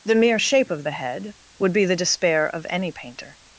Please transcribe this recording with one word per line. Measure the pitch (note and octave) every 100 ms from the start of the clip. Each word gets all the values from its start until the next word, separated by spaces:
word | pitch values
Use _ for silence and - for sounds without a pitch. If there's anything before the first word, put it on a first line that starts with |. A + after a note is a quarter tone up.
The | G#3
mere | A3 A#3 A3
shape | - C4+ -
of | D#3
the | D3
head | D3+ C3 C#3 G3+ - - -
would | G3
be | F#3+
the | F#3 F3+
despair | F3+ - F3 D#3 D#3
of | - D#3+
any | F3+ F#3
painter. | - B2 A#2+ C#3 - -